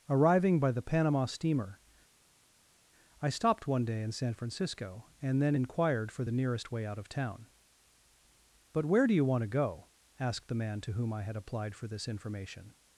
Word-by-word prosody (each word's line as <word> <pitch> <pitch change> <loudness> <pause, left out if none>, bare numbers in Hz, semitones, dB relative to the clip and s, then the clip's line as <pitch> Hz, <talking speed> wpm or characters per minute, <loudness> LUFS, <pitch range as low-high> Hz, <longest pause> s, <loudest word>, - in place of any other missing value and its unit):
Arriving 170 +6 +6
by 140 -2 +4
the 125 0 -2
Panama 155 -4 +3
steamer, 125 - -2 1.4
I 150 - +1
stopped 225 - +2
one 130 -3 +2
day 115 -1 -3
in 110 +1 -4
San 120 0 -2
Francisco 115 - -6
and 135 -1 +2
then 145 0 +4
inquired 130 -3 +1
for 130 - -4
the 115 -2 -3
nearest 120 -2 -1
way 115 -2 -4
out 105 +1 -7
of 105 - -10
town. 120 -5 -6 1.3
"But 155 -1 +1
where 225 - +6
do 220 - +5
you 155 -6 +6
want 130 -2 +3
to 110 +5 -2
go?" 145 - 0 0.3
asked 125 -2 -3
the 120 - -3
man 105 -2 -3
to 110 - -6
whom 115 0 -2
I 105 - -5
had 110 +2 -7
applied 105 0 -6
for 115 +4 -10
this 110 +1 -7
information. 105 -3 -9
125 Hz, 185 wpm, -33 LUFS, 110-145 Hz, 1.4 s, Arriving